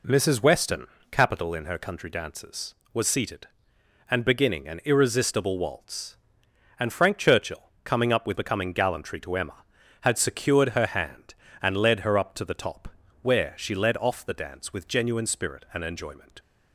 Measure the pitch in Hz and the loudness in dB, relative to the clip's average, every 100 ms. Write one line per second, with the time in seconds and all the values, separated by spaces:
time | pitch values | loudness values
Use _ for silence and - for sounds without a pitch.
0 | - 139 - 127 135 - - 90 62 _ | 2 2 4 4 4 4 0 -6 -8 _
1 | _ - 127 101 85 82 80 87 - 87 | _ 2 2 2 -4 -6 -6 -8 -8 -10
2 | 82 85 78 - 80 - - _ _ 113 | -8 -8 -8 -12 -14 -12 -12 _ _ -2
3 | 107 143 107 76 - _ _ _ _ _ | 0 0 -4 -10 -20 _ _ _ _ _
4 | _ 123 117 123 135 80 69 85 147 143 | _ 0 2 4 2 0 -6 -8 0 4
5 | 131 117 120 110 95 92 80 - _ - | 4 2 0 -2 -2 -2 -4 -6 _ -12
6 | - - _ _ _ _ _ - 120 - | -12 -18 _ _ _ _ _ -6 -6 2
7 | 180 202 - 120 - 80 _ _ - 120 | 2 4 4 4 2 -14 _ _ -4 0
8 | 120 117 110 95 - 107 92 90 95 80 | 2 2 0 -6 -2 -2 -2 0 0 -2
9 | 78 85 - 92 82 - _ _ _ _ | -8 -12 -6 -4 -4 -10 _ _ _ _
10 | 127 117 - - - 139 135 120 110 98 | 0 2 -2 -2 2 4 4 2 0 -2
11 | 76 65 - - - - 95 98 113 107 | -4 -8 -20 -20 -20 -4 -2 2 4 4
12 | 101 101 95 - 90 - - - - - | 4 2 2 -6 -8 -6 -6 -8 -18 -20
13 | _ _ 127 120 73 - - 95 113 - | _ _ 2 2 2 -4 -6 0 0 0
14 | 120 - - - 73 65 - 101 - 127 | -2 -4 -10 -8 -10 -10 -10 -10 -2 0
15 | 120 113 110 - 85 69 - - 82 85 | 0 -2 -2 -4 -6 -8 -10 -6 -6 -6
16 | 78 71 - - _ _ _ | -10 -14 -20 -20 _ _ _